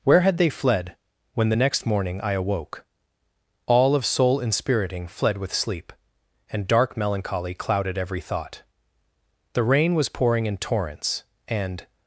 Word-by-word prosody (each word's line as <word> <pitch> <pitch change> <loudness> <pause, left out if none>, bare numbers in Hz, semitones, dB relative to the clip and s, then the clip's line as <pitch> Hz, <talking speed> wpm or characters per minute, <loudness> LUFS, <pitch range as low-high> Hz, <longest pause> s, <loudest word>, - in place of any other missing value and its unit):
Where 180 - +7
had 190 -1 +3
they 175 -2 +4
fled 100 - 0 0.4
when 110 -1 +2
the 110 - +2
next 130 +4 +2
morning 100 -3 -1
I 100 -2 -1
awoke? 95 -4 -3 0.8
All 130 +4 +5
of 135 - 0
soul 130 +1 +3
inspiriting 105 -6 -1
fled 100 +3 -1
with 95 -1 -7
sleep, 100 -7 -2 0.6
and 105 -3 -4
dark 120 +3 +3
melancholy 95 -4 -3
clouded 95 0 -1
every 95 0 -4
thought. - - -7 0.9
The 120 - +2
rain 150 +8 +4
was 150 -4 +2
pouring 115 -2 +1
in 100 -2 -3
torrents, - - -2 0.2
and 95 -5 -4
110 Hz, 150 wpm, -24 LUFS, 95-125 Hz, 0.9 s, Where